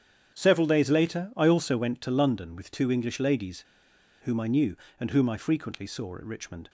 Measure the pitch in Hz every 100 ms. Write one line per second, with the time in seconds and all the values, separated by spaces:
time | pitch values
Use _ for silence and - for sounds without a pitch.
0 | _ _ _ - 190 170 156 156 135 156
1 | 165 175 190 214 156 170 - 123 120 120
2 | - 127 143 107 85 82 - - 131 123
3 | 117 - 135 135 95 87 - _ _ _
4 | _ _ - 113 113 135 123 78 - _
5 | 113 135 127 107 - 160 120 - 101 -
6 | 101 87 98 110 - 87 82